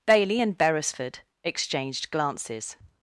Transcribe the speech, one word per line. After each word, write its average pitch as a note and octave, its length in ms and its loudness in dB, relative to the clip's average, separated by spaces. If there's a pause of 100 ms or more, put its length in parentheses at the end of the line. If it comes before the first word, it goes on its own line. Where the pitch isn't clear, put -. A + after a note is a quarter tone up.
Bailey G#3+ 340 4
and G#3+ 180 0
Beresford D3+ 600 0 (240)
exchanged C3+ 640 -4
glances. C#3 680 -4 (260)